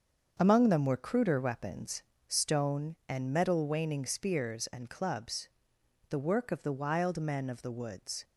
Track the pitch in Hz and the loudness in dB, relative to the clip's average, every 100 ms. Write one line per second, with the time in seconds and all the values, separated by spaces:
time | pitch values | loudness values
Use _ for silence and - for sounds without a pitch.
0 | _ _ _ - 180 226 240 156 135 127 | _ _ _ 4 6 8 8 4 4 0
1 | - 247 214 139 131 117 95 78 - - | 0 2 4 2 0 -4 -8 -8 -8 -10
2 | _ _ _ - - 151 143 143 151 160 | _ _ _ -2 0 0 2 -2 -6 -10
3 | - 131 131 151 180 170 147 156 160 143 | -8 -4 0 2 4 2 2 0 0 -2
4 | 127 - 202 165 117 113 - 120 120 - | -4 -4 -2 0 -2 -6 -8 -8 -14 -6
5 | 185 120 117 - - _ _ _ _ _ | -4 -4 -6 -10 -10 _ _ _ _ _
6 | _ 147 147 214 - 156 147 135 143 165 | _ -4 0 0 0 -4 -4 -4 -2 0
7 | 180 160 156 139 131 120 127 117 117 92 | 0 0 -2 -2 -4 -6 -8 -8 -8 -10
8 | - - - | -10 -10 -10